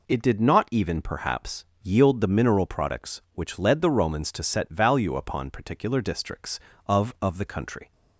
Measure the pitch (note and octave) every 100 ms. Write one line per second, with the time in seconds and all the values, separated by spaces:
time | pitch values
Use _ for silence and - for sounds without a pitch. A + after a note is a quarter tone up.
0 | - A#2+ B2+ G#2+ A#2+ F#3+ - A#2 F2 E2
1 | - D2+ C#2+ B1 - - - _ F#2 G#2
2 | C#3 B2+ G2 G2+ B2 G2 F2+ - C#2+ A#1+
3 | - - _ - E2 - G2 D3+ E3+ B2
4 | E2 D2+ E2 - - G#2+ - D#2+ A2 C#3
5 | F#2+ C2+ - C#2+ C2+ - - - G#2+ C3
6 | G2 D#2+ - - - - - - - G2+
7 | A2 - G2 F2 G2+ - - - - _
8 | _